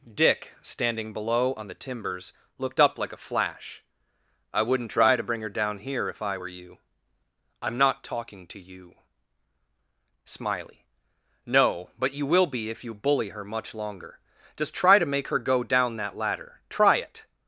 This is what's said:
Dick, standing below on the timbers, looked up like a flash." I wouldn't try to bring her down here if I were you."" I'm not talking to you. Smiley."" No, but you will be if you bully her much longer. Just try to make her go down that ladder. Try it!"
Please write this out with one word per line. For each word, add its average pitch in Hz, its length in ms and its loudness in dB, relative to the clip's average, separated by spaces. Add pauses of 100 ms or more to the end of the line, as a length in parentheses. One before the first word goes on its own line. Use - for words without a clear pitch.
Dick, 117 540 2
standing 110 520 -4
below 117 400 0
on 104 140 -8
the 92 80 -10
timbers, 98 580 -8 (240)
looked 131 220 -2
up 147 180 6
like 107 160 -2
a - 100 -14
flash." - 600 -4 (720)
I 104 100 2
wouldn't 120 260 0
try 113 260 6
to 117 80 -4
bring 113 180 -4
her 110 80 -6
down 104 280 -2
here 113 320 -4
if 92 140 -8
I 98 160 -2
were 92 100 -8
you."" 90 300 -14 (880)
I'm 117 140 -2
not 135 280 2
talking 107 420 -8
to 101 140 -14
you. 90 340 -16 (1300)
Smiley."" - 640 -6 (600)
No, 117 520 2
but 135 140 -2
you 143 120 -4
will 175 220 4
be 117 220 -4
if 113 160 -8
you 113 100 -6
bully 120 360 0
her 104 120 -10
much 110 320 -6
longer. 101 460 -8 (340)
Just - 180 -4
try 196 260 6
to 180 60 2
make 139 240 -2
her 139 100 0
go 123 260 2
down 123 320 2
that 104 180 -6
ladder. 101 540 -6
Try 196 280 4
it!" - 300 -10 (220)